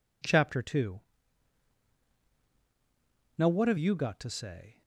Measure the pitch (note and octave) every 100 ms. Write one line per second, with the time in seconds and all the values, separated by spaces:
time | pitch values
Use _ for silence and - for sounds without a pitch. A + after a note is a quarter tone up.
0 | _ _ - E3 C#3+ C3+ - D3+ A2 F#2
1 | _ _ _ _ _ _ _ _ _ _
2 | _ _ _ _ _ _ _ _ _ _
3 | _ _ _ - E3 F3 A#3 F#3 E3+ F3+
4 | B2 - A#2+ - G#2 E2+ F#2+ _